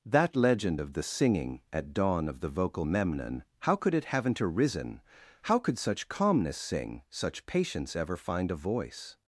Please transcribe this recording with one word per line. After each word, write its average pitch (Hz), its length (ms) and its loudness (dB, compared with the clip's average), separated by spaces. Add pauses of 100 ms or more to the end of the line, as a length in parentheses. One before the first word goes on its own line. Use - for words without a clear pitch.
That 147 300 4
legend 107 460 4
of 71 140 -6
the 78 100 -2
singing 73 580 2 (120)
at 73 200 -4
dawn 90 360 2
of 67 120 -8
the 82 80 -4
"vocal 90 360 -2
Memnon," 76 600 0 (180)
how 190 160 2
could 180 180 0
it 156 100 0
haven't 127 360 0
arisen? 87 600 0 (420)
How 233 160 2
could 143 200 0
such - 300 -4
calmness 151 480 2
sing, 60 520 -6
such - 380 -8
patience 170 480 -2
ever 85 220 -2
find 90 340 -2
a 87 40 -2
voice? 85 600 -6 (160)